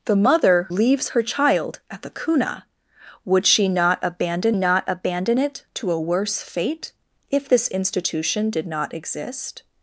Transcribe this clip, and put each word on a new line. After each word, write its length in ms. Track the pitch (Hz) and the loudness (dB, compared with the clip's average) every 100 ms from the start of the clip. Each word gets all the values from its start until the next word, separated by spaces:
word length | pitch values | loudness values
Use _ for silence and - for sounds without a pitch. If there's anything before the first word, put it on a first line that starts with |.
The 100 | - | 2
mother 540 | 196 202 320 208 175 185 | 4 4 4 4 4 2
leaves 420 | 180 233 269 - | 0 2 2 0
her 140 | 240 | -2
child 560 | 226 - 285 180 156 - _ | -2 0 2 2 -2 -10 _
at 140 | 202 | -14
the 80 | - | -12
Cuna, 540 | - - 320 180 - _ _ _ _ - - | -6 0 2 0 -6 _ _ _ _ -20 -16
would 220 | - 185 - | 0 2 4
she 200 | - 196 | 2 2
not 320 | 180 175 180 | 2 2 2
abandon 540 | 180 170 175 175 220 | -2 -2 -2 0 0
not 300 | 202 180 185 - | 2 2 0 0
abandon 520 | 180 185 175 185 240 | -4 -2 -2 0 0
it 280 | 285 277 _ | 0 -4 _
to 180 | - 196 | -6 -2
a 80 | 165 | -2
worse 420 | 160 175 208 - | 0 -2 -2 -6
fate, 500 | - - 196 320 - _ _ _ _ | -6 -4 -4 -4 -10 _ _ _ _
if 180 | 285 277 | -2 2
this 200 | 240 - | 2 2
institution 840 | 190 190 - - 160 160 214 220 | -4 -2 -2 -2 -4 -2 -2 -2
did 160 | 170 165 | -2 -4
not 280 | 156 147 | -6 -6
exist? 680 | 160 - 151 147 269 - - _ _ | -8 -8 -8 -8 -8 -12 -14 _ _